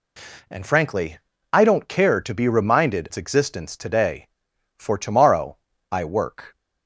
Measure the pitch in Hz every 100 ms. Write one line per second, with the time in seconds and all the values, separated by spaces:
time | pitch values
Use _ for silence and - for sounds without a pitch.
0 | _ - - - _ 95 90 147 151 101
1 | 80 80 _ _ _ 165 220 185 - -
2 | 190 107 - 101 123 113 104 127 160 98
3 | 80 - 82 139 143 - 76 - 107 110
4 | 98 69 _ _ _ _ _ _ - 101
5 | - 110 143 87 71 - _ _ _ 92
6 | 80 101 80 - - _ _ _